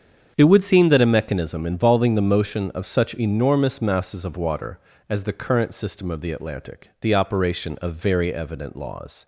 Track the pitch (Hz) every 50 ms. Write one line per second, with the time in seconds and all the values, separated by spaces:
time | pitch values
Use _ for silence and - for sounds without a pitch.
0 | _ _ _ _ _ _ _ - 147 160 190 202 196 - 196 180 175 165 147 131
1 | 123 117 113 110 - - 107 92 82 76 - 80 80 85 90 87 120 117 120 117
2 | 120 120 110 107 101 101 101 104 104 - - 107 98 95 - - 92 - - 131
3 | 117 - - 120 117 104 104 110 120 135 143 143 139 131 - - 113 104 95 92
4 | 87 - - 90 90 90 78 87 85 82 78 73 55 57 87 _ _ _ _ _
5 | _ _ 107 101 95 107 101 - - - 127 120 113 - 101 - - 98 - -
6 | 92 90 82 76 80 85 78 - 73 80 71 67 - - - _ - _ _ _
7 | - 110 104 98 95 - 107 95 92 90 85 - - 85 76 - - 87 80 80
8 | - 101 92 90 87 87 - 69 82 73 82 69 73 69 - - 71 58 50 50
9 | 50 - - - -